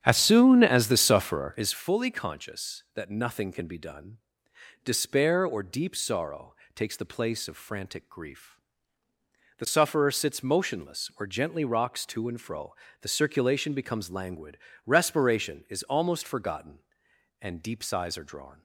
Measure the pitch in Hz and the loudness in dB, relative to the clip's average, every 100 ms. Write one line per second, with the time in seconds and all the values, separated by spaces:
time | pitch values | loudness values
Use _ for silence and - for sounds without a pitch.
0 | - 117 - 226 254 247 233 123 107 123 | 6 4 8 8 10 10 8 6 4 4
1 | - 101 - 78 71 - 104 - - 202 | 6 4 4 -4 -6 -4 -6 -4 -2 -2
2 | 247 - 90 71 - - - - _ - | -2 -4 -8 -8 -14 -12 -12 -12 _ -12
3 | 95 104 120 - 95 - 85 85 78 71 | -8 -4 -4 -4 -6 -6 -10 -10 -12 -14
4 | 82 113 _ _ _ _ - _ - 117 | -18 -20 _ _ _ _ -20 _ -4 -2
5 | - 139 151 175 185 110 95 127 180 - | 0 2 4 2 0 -2 -4 -4 -4 -4
6 | - 101 78 73 - _ - - 107 - | -2 -2 -4 -8 -16 _ -20 -6 -6 -6
7 | 85 - 113 113 - - - 104 95 82 | -10 -4 -4 -4 -8 -14 -10 -10 -8 -12
8 | _ - 78 65 - _ _ _ _ _ | _ -16 -14 -16 -20 _ _ _ _ _
9 | _ _ _ _ _ _ - 160 151 151 | _ _ _ _ _ _ 0 4 4 4
10 | 143 - 147 - 131 165 185 98 71 71 | 2 2 -2 -2 0 0 0 -6 -10 -12
11 | - - 101 98 156 165 139 117 120 - | -12 -10 -8 -4 -4 -2 0 0 -2 -4
12 | - 117 117 120 - 76 73 - - _ | -8 -6 -6 -6 -10 -10 -10 -16 -20 _
13 | - - 151 147 127 139 156 139 - 110 | -6 0 0 2 2 0 -2 -4 -4 -6
14 | 90 95 92 85 76 - - - - 156 | -4 -8 -8 -10 -14 -20 -20 -16 4 4
15 | 175 160 127 110 - 76 - 95 - 143 | 4 2 2 2 -2 -12 -12 -10 -2 0
16 | 175 165 - 127 95 78 78 71 _ _ | 0 -2 -4 -6 -6 -8 -12 -20 _ _
17 | _ _ _ _ 98 87 113 110 - 95 | _ _ _ _ -10 -8 -8 -8 -4 -4
18 | 87 82 73 71 69 - | -4 -8 -12 -16 -16 -20